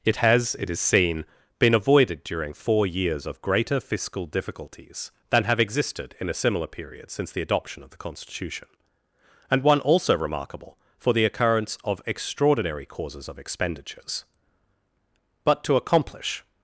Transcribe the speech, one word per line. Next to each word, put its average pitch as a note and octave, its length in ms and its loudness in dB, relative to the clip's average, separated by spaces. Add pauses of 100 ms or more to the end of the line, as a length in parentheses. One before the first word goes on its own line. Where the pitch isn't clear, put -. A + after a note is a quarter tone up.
It G#2+ 140 2
has, A#2+ 420 2
it F2+ 100 -4
is E2+ 100 -4
seen, E2+ 460 2 (340)
been A#2 140 6
avoided A#2+ 500 4
during D#2+ 300 -6
four G#2 340 0
years E2+ 400 -2
of D2+ 140 -10
greater A2+ 380 0
fiscal - 460 -6
difficulties - 880 -8 (180)
than A#2 140 4
have A2 160 0
existed A2+ 600 -2
in F#2 80 -4
a E2+ 60 -2
similar F2+ 340 -2
period C2+ 440 -14
since - 220 -8
the F2+ 100 -4
adoption - 420 -4
of - 60 -20
the - 80 -20
Constitution, - 720 -10 (840)
and C3 120 2
one C#3+ 200 4
also D#3 340 4
remarkable D2+ 640 -6 (200)
for - 140 2
the A2 140 4
occurrence A2+ 580 0
of G2+ 220 -2
extraordinary G#2 800 0
causes C#2+ 420 -8
of D2 100 -12
expenditures. - 840 -6 (1200)
But D3+ 220 2
to C#3 100 4
accomplish - 680 0 (200)